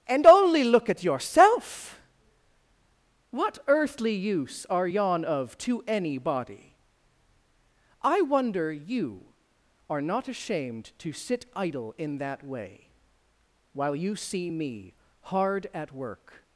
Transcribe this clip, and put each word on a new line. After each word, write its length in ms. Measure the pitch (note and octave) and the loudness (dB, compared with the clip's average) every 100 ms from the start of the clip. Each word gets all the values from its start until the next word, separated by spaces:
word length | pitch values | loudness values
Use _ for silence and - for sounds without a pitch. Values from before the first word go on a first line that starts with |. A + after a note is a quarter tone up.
| - | -2
And 180 | C4 | 8
only 380 | D#4+ F#4+ F#4+ E4 | 10 10 8 4
look 260 | A#3+ A#3 A3+ | 4 4 2
at 140 | F3 | -2
yourself! 960 | F3 C3+ - D#4+ G4 A4 - - - - _ _ _ _ _ _ _ _ _ _ _ _ _ | -2 -2 0 6 6 6 -4 -16 -18 -20 _ _ _ _ _ _ _ _ _ _ _ _ _
What 300 | A#3+ G#4 - - | -4 -4 -4 0
earthly 460 | D4 D4+ - A3+ | 2 2 2 2
use 520 | G#3 G3+ F#3 B2 - - | 2 -2 -2 -4 -10 -2
are 200 | F3+ F3+ | 0 0
yon 360 | G3 G3 E3+ | 0 0 0
of 320 | D#3+ C#3+ B2 - | 0 -2 -4 -8
to 240 | - A#3+ G3+ | -4 -4 -2
any 300 | G#3+ E3+ C3 | -2 -2 -4
body?.... 600 | D3 C3+ A#2 G2 - _ _ _ _ _ _ _ _ _ _ _ _ _ | -4 -4 -6 -16 -20 _ _ _ _ _ _ _ _ _ _ _ _ _
I 200 | C4+ F4+ | 0 0
wonder 500 | D4 C#4 B3 F#3+ D#3+ | 2 2 0 -2 -4
you 600 | D3+ D#3 B3 C#3+ F#2 - _ _ _ _ _ - | -6 -6 -4 -4 -8 -20 _ _ _ _ _ -8
are 120 | D3+ | -6
not 280 | D3 A3 C4+ | -2 -4 -6
ashamed 640 | A#3+ - F3+ C3 A2+ G#2+ _ | -12 -6 -6 -6 -12 -16 _
to 140 | E3 | -12
sit 320 | C3+ - B3 - | -12 -6 -6 -6
idle 400 | F#3 F#3 C#3 A2 - | -8 -6 -6 -10 -10
in 220 | D3+ C#3+ | -10 -8
that 240 | C#3 C3+ | -8 -10
way, 500 | C#3 B2+ F#2+ G#2 _ _ _ _ _ _ _ _ _ | -12 -12 -12 -16 _ _ _ _ _ _ _ _ _
while 220 | C#3 C#3+ | -6 -4
you 200 | C#3+ F#3 | -4 -6
see 360 | G#3+ - F#3+ F3 | -6 -8 -6 -6
me 440 | E3 D3 A2 F#2 _ _ _ | -6 -6 -8 -16 _ _ _
hard 460 | - F#3+ F#3+ G3 F#3+ | -6 -2 -2 -4 -8
at 200 | F3 D3+ | -12 -12
work." 520 | C3+ B2+ F#2 - - _ | -12 -12 -12 -20 -20 _